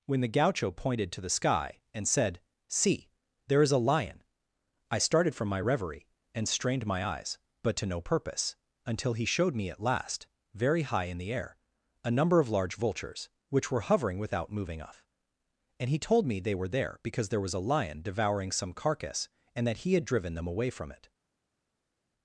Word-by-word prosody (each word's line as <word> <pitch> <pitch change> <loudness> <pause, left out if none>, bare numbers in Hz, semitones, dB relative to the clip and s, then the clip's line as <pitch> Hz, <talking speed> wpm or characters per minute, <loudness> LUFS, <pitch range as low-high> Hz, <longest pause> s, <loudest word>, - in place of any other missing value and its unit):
when 135 -2 +1
the 125 - +2
Gaucho 150 - +3
pointed 115 -8 -2
to 95 - -7
the 90 - -7
sky, - - +2
and 105 -2 -3
said," 105 -11 +3 0.3
See! - - +2 0.4
there 140 +1 +6
is 150 -2 +6
a 140 - +6
lion!' 115 -2 +1 0.7
I - - +1
started 160 -1 +4
from 115 - -3
my 95 -1 -1
reverie, - - -1 0.3
and 110 -2 -1
strained 125 -2 +1
my 95 -3 -1
eyes, - - -4 0.2
but - - +1
to - - 0
no 90 -3 -3
purpose, 85 - -1 0.3
until 115 +1 -1
he 115 0 -2
showed 175 - +3
me 100 -5 -3
at - - -13
last, - - -1 0.3
very 140 +10 +3
high 120 -10 0
in 90 0 -7
the 90 - -5
air, - - -5 0.5
a 120 - -1
number 160 +8 +6
of 150 - +2
large 95 -4 0
vultures, - - -4 0.2
which 135 0 +2
were 125 - +1
hovering 200 - +2
without 105 -3 -3
moving; 95 -6 -5
off 80 - -16 0.8
and 125 - -2
he 155 - +3
told 230 +8 +4
me 100 -6 -1
they 100 +3 -1
were 95 0 -3
there 130 +7 -2
because 115 -2 -3
there 105 +1 0
was 95 -1 -2
a - - -1
lion 75 -4 0
devouring 100 0 -1
some 100 -3 0
carcass, 155 +7 -2 0.3
and 120 0 -1
that 115 -2 0
he 185 +1 0
had 175 -3 +4
driven 100 -10 -1
them 85 +1 -6
away 115 +9 -1
from - - -10
it. - - -23
110 Hz, 195 wpm, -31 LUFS, 95-135 Hz, 0.8 s, there